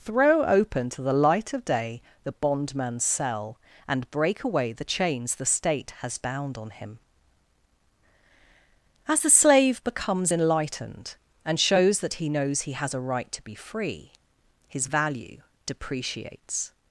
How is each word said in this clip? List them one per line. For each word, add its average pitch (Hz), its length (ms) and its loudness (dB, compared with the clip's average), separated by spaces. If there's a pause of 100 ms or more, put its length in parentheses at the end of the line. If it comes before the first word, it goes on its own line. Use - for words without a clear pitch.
Throw 285 400 4
open 190 480 2
to 135 100 -10
the 131 120 0
light 151 400 4
of 262 100 -6
day 117 380 -4 (220)
The 139 80 -6
bondman's 139 720 -2
cell, 113 540 -4 (300)
and 131 220 -4
break 160 340 -2
away 143 300 0
The 147 120 -8
chains 131 500 -2
the 131 100 -8
State - 560 0
has 123 160 -6
bound 135 400 -6
on 110 140 -12
him!" 107 260 -14 (2000)
As 302 120 2
the 320 100 2
slave 269 540 6
becomes 185 500 -2
enlightened, 156 880 -2 (280)
and 160 140 -2
shows 190 400 4
that - 160 -4
he 160 140 -4
knows 143 320 0
he 143 120 -8
has 139 220 -4
a 127 60 -4
right 127 320 -4
to - 100 -12
be 107 120 -14
free, 165 580 -8 (560)
his - 180 -4
value 147 540 -2 (260)
depreciates. - 1080 -8 (180)